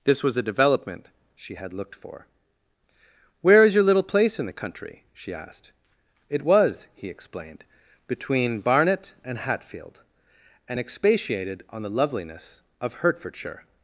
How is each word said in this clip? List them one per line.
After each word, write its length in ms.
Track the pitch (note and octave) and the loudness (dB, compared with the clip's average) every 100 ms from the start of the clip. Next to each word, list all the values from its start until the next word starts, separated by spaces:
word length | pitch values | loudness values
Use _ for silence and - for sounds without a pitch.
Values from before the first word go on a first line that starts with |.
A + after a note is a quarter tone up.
This 200 | - C3+ | 2 2
was 140 | B2+ A#2 | 0 -2
a 60 | |
development 680 | A2 G2+ C#3 C3 - F2 _ _ _ | -4 2 2 2 -4 -16 _ _ _
she 200 | _ - | _ -16
had 180 | F#2+ F#2+ | -12 -10
looked 220 | F#2 G2 | -10 -12
for. 320 | - - - _ _ _ _ _ _ _ _ _ _ _ _ | -14 -18 -18 _ _ _ _ _ _ _ _ _ _ _ _
"Where 220 | F3 G#3+ | 6 8
is 120 | A3 | 8
your 80 | G3 | 6
little 200 | G3 G3 | 4 2
place 360 | F#3+ G3+ A3 - | 2 2 2 0
in 60 | |
the 80 | G#2+ | -8
country?" 500 | - G2 - D#2+ D#2+ _ | -8 -12 -10 -14 -16 _
she 200 | - - | -16 -12
asked. 380 | E2+ - - - _ _ _ _ _ _ | -12 -12 -20 -20 _ _ _ _ _ _
It 140 | C#3+ | -4
was, 440 | C#3+ G3+ E3+ F#2 - | 4 4 4 0 -16
he 160 | _ G2 | _ -12
explained, 560 | E2+ - F#2 D#2+ D#2 - _ _ _ - | -12 -14 -14 -14 -18 -20 _ _ _ -8
between 540 | B2+ - C3 B2 A2 | -8 -2 0 0 0
Barnet 520 | B2 C3+ E3 F#3+ - _ | 2 4 4 0 -6 _
and 160 | B2+ A#2+ | -12 -10
Hatfield, 640 | C3 A2+ - E2+ - _ _ _ _ _ _ _ - | -6 -6 -8 -16 -16 _ _ _ _ _ _ _ -10
and 120 | B2 | -8
expatiated 840 | - - G3+ A3 - G#2 F#2+ F#2+ - | -8 0 2 2 0 -6 -6 -10 -12
on 120 | A2 | -12
the 80 | G#2 | -6
loveliness 720 | A2 D3 A#2+ E2 D#2+ - - _ _ | -2 0 -2 -8 -14 -18 -20 _ _
of 140 | B2 | -8
Hertfordshire. 680 | - F3 - F2+ - E2+ D#2+ _ _ | -2 -2 -2 -10 -12 -12 -14 _ _